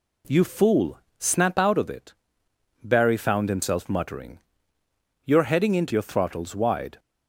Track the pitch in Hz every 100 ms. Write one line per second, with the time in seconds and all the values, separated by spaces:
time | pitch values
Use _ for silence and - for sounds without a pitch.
0 | _ _ - 143 175 - 214 180 85 -
1 | _ _ - - 180 185 196 190 87 -
2 | - _ _ _ _ _ _ _ 104 117
3 | 117 113 - 104 104 95 - 90 - 95
4 | 82 69 62 69 _ _ _ _ _ _
5 | _ _ - 151 127 165 214 185 170 110
6 | - 101 90 87 85 101 117 80 65 -
7 | _ _